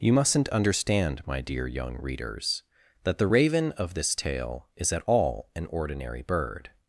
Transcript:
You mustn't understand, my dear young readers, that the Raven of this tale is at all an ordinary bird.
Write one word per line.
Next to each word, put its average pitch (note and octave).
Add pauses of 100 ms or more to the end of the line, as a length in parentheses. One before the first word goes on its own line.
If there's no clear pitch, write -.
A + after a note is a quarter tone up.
You A2+
mustn't C#3
understand, G2+
my C2+
dear B1+
young B1
readers, - (420)
that F2+
the G2+
Raven D3+
of F2
this -
tale B1+
is -
at E2+
all D#2
an E2+
ordinary C2+
bird. D2 (180)